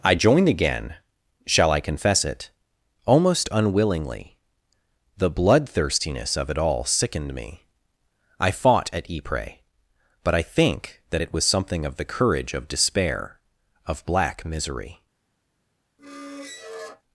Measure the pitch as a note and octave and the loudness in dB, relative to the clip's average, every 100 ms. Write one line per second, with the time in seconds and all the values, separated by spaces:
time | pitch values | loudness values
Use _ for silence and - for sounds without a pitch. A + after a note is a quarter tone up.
0 | G2 F2+ G#2+ D3+ F#3+ F2 E2 A#1+ A1 - | 4 6 6 6 4 4 0 0 -8 -14
1 | _ _ _ _ - - E2 D2+ - D2 | _ _ _ _ -2 2 4 2 -2 0
2 | G#2 F#2+ C#2+ - - _ _ _ _ _ | 2 2 0 -6 -14 _ _ _ _ _
3 | - C#3 F3+ E3+ - G#2+ G#2+ F#2+ G#2+ E2+ | 2 4 4 2 0 2 2 2 2 0
4 | D2 G#1+ - _ _ _ _ _ _ _ | -4 -10 -12 _ _ _ _ _ _ _
5 | _ - F#2 E2 F2+ C#3+ C#3 - D2 - | _ -2 -2 2 4 4 4 -2 -2 -2
6 | D#2+ C2 A1 D2+ C2+ D#2 E2 B1+ - - | -4 -6 -6 -4 -4 0 0 0 -2 -2
7 | A#2+ - C#2+ C2 A1 - _ _ _ _ | -2 -4 -6 -8 -12 -16 _ _ _ _
8 | _ _ _ _ F#2 - C3 A2 - F2 | _ _ _ _ -2 2 4 4 0 -8
9 | - E2 - A#1 G#1 - _ _ _ _ | -6 -10 -6 -6 -8 -16 _ _ _ _
10 | _ _ F2 E2+ - - D#3+ D#2 - - | _ _ 0 0 0 2 2 0 -12 -20
11 | _ E2 E2 E2 - G2 - E2+ D2 C#2+ | _ -6 -2 -2 0 0 -2 -4 -4 -6
12 | E2+ - B2 D2 B1 C#2 C2+ - - G2 | -10 0 0 0 -2 -8 -6 -2 0 0
13 | F2 A1 G1+ _ _ _ _ _ - D#2 | -2 -4 -10 _ _ _ _ _ -8 -8
14 | - F2+ D#2 - E2+ D#2 D2+ B1+ G1+ - | -2 0 0 -4 -8 -6 -6 -8 -12 -18
15 | _ _ _ _ _ _ _ _ _ _ | _ _ _ _ _ _ _ _ _ _
16 | C#4+ C#4+ C#4+ C#4+ C#4 - - A3+ - C#4 | -20 -18 -16 -16 -16 -16 -14 -14 -14 -18
17 | _ | _